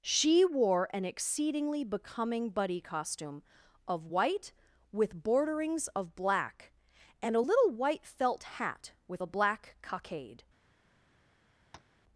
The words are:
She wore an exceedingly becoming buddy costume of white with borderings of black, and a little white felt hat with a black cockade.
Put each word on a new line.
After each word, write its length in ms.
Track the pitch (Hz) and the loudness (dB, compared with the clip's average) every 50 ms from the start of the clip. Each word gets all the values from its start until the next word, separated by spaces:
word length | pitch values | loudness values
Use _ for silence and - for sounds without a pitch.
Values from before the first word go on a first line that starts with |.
She 420 | - - - - - 311 330 349 381 | -4 0 0 2 4 6 8 8 6
wore 460 | 359 302 269 233 196 185 180 185 - - | 6 6 4 4 6 6 4 2 0 -2
an 120 | 202 190 | -4 -4
exceedingly 760 | 180 - - - - - - 294 311 294 302 294 294 294 294 277 | -4 -4 -4 -4 -4 -2 0 0 0 0 0 -2 -2 -2 -4 -4
becoming 680 | 208 208 208 - - - - 226 233 233 233 233 226 | -4 -4 -6 -6 -8 -4 -4 -2 -2 0 -2 -2 -2
buddy 320 | 180 214 196 185 180 175 | -2 -2 -2 -2 -2 -6
costume 640 | - - 175 156 156 - - - 160 147 143 147 _ _ _ - _ _ _ _ _ | -6 -6 -6 -6 -4 -6 -8 -8 -8 -10 -10 -12 _ _ _ -20 _ _ _ _ _
of 200 | - 180 165 160 | -4 -4 -4 -4
white 480 | 165 165 180 208 285 381 415 - - _ _ _ _ _ _ _ _ - | -2 0 2 2 2 0 -2 -6 -12 _ _ _ _ _ _ _ _ 0
with 300 | 208 220 - - 170 - | 0 0 0 0 -6 -2
borderings 680 | 220 233 269 302 311 311 302 311 311 320 320 - - | 2 2 2 2 2 0 -2 -2 -2 -2 -4 -4 -4
of 260 | _ 196 190 170 _ | _ -6 -6 -6 _
black, 560 | - 180 196 196 185 143 113 - - - - _ _ _ _ _ - - - _ _ | -4 0 0 2 2 0 -4 -8 -18 -20 -20 _ _ _ _ _ -20 -20 -20 _ _
and 140 | - 220 226 | -4 0 2
a 60 | 233 | 2
little 320 | 240 277 415 539 508 381 | 4 4 6 6 6 4
white 340 | 240 220 254 285 311 - - | 4 2 0 0 0 -2 -6
felt 380 | - - - 262 254 226 - - | -20 -4 0 0 0 0 -2 -8
hat 500 | - - - 240 170 - - - - _ _ _ | -16 -8 -6 -6 -6 -6 -8 -16 -20 _ _ _
with 160 | - 180 - | -12 -8 -8
a 60 | 185 | -8
black 500 | 160 - 202 208 202 208 - - - - _ | -6 0 2 2 2 2 -2 -10 -20 -20 _
cockade. 640 | - - 196 170 - - 185 156 131 104 113 139 _ _ _ _ _ _ _ _ _ _ _ _ _ _ _ _ _ _ _ _ _ _ _ _ _ _ - - _ _ _ _ _ _ _ | -10 -8 -8 -8 -8 -10 -10 -10 -10 -12 -18 -20 _ _ _ _ _ _ _ _ _ _ _ _ _ _ _ _ _ _ _ _ _ _ _ _ _ _ -20 -20 _ _ _ _ _ _ _